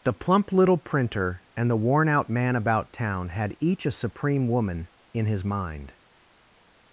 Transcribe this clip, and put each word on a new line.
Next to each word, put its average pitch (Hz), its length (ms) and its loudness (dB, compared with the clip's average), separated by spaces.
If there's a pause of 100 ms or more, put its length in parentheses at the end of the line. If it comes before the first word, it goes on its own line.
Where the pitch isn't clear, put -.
The 123 100 0
plump 196 380 0
little 185 280 4
printer 101 640 -2 (120)
and 120 140 0
the 117 80 2
worn 139 320 2
out 147 180 2
man 123 280 0
about 110 360 0
town 95 380 -4
had 104 300 -4
each 175 260 -2
a 143 60 0
supreme 135 560 -2
woman 98 400 -2 (240)
in 113 140 -2
his 104 180 -2
mind. 85 480 -4 (1000)